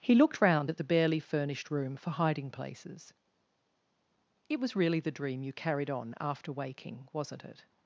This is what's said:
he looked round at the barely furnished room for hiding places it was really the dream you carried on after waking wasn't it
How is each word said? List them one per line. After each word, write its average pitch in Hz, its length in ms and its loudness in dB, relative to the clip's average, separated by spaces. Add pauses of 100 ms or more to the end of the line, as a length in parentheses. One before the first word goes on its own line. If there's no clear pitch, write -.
he 247 140 6
looked 294 260 6
round 156 300 6
at 160 80 -4
the 151 80 -6
barely 160 340 4
furnished 143 520 -4
room 139 260 -2
for - 140 -6
hiding 147 400 0
places 135 640 -12 (1300)
it 302 120 -4
was 247 160 -2
really 170 240 2
the 156 100 -2
dream 135 320 -6
you 135 100 -6
carried 143 380 -2
on 120 300 -6
after 147 320 -6
waking 131 600 -10
wasn't 139 320 -8
it - 220 -18 (200)